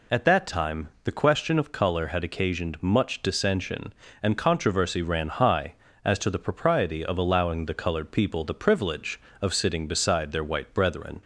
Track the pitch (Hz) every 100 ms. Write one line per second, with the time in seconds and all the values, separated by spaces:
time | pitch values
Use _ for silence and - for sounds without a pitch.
0 | _ 120 156 185 - 85 78 80 78 _
1 | - - 143 151 - 160 139 - 95 85
2 | 78 87 85 - 95 87 85 78 90 113
3 | - - 98 - 101 95 - - - -
4 | - - 107 107 165 170 113 95 87 92
5 | 85 82 78 - 123 82 71 - _ _
6 | - 98 107 92 - - 165 165 87 80
7 | 80 90 90 90 87 82 80 - 92 80
8 | 78 - 101 82 78 80 - 208 95 73
9 | - - - - 98 - 95 82 78 82
10 | - 87 76 78 76 76 - - 92 78
11 | 76 76